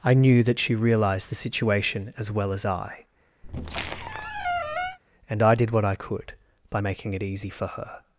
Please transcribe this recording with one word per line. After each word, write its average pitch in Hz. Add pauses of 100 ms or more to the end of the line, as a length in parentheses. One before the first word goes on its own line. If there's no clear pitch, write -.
I 123
knew 131
that 117
she -
realized 107
the -
situation 104
as 101
well 101
as 98
I, 95 (2250)
and 107
I 113
did 117
what 110
I 98
could - (380)
by 104
making 98
it 95
easy 98
for -
her." - (140)